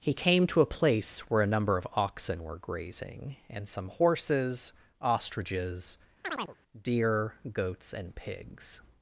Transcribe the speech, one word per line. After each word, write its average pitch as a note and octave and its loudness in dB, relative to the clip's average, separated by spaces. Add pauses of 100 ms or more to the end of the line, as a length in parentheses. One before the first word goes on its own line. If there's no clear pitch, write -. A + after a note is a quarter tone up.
He D3 -2
came F3+ 4
to E3+ 4
a C#3 8
place - 2 (100)
where G#2+ 4
a G2+ 2
number G#2 2
of F2+ -4
oxen F#2+ 0
were D#2+ -10
grazing, F2+ -8 (120)
and G#2 -4
some F#2+ 0
horses, C#3 2 (260)
ostriches, F#2 0 (840)
deer, A2+ 0 (180)
goats, F#2 -4
and F#2 -10
pigs. - -6 (220)